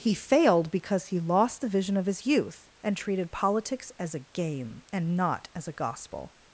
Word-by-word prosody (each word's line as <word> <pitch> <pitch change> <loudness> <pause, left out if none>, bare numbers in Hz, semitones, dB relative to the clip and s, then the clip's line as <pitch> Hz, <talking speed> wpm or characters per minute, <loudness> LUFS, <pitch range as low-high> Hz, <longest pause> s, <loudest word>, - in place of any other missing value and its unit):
He 220 -4 +2
failed 175 - +5
because 190 +1 -1
he 185 -2 -1
lost 185 +8 +3
the 260 - -2
vision 195 -1 +1
of 190 - 0
his 200 +3 -2
youth, 290 - +1
and 210 -2 -1
treated 190 -3 -3
politics 220 +6 -1
as 170 -2 -5
a 155 - -5
game, 135 -5 -6
and 175 -2 -1
not 180 -3 0
as 170 -2 -9
a 165 - -7
gospel. 115 - -7
185 Hz, 195 wpm, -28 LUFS, 170-205 Hz, -, failed